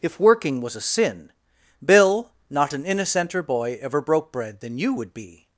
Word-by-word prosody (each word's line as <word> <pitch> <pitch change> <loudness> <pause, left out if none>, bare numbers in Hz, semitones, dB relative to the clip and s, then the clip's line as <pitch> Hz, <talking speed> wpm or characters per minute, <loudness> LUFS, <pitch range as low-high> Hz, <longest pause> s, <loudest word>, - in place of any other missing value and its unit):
If 170 - -5
working 190 - +4
was 120 -1 -7
a 110 - -12
sin, 225 - -1 0.5
Bill, 200 +4 +6 0.2
not 145 +1 0
an 140 -1 -7
innocenter 185 -2 -1
boy 120 -4 -3
ever 135 +2 -3
broke 155 +1 -1
bread 110 -5 -8
than 120 +1 -11
you 255 - -1
would - - -8
be. 85 -7 -18
145 Hz, 185 wpm, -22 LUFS, 120-195 Hz, 0.5 s, Bill